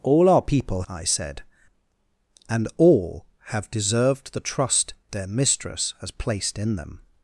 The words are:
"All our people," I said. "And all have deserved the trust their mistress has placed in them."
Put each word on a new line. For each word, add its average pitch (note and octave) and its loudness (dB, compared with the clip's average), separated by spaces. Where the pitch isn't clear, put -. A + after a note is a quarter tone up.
"All D#3+ 6
our E3 6
people," A2 -2
I E2+ -12
said. - -6
"And A2+ -2
all B2 4
have G#2+ -6
deserved A#2 0
the G#2 -6
trust - -2
their G2 -6
mistress - -4
has F#2+ -10
placed - -6
in G#2+ -2
them." C#2+ -12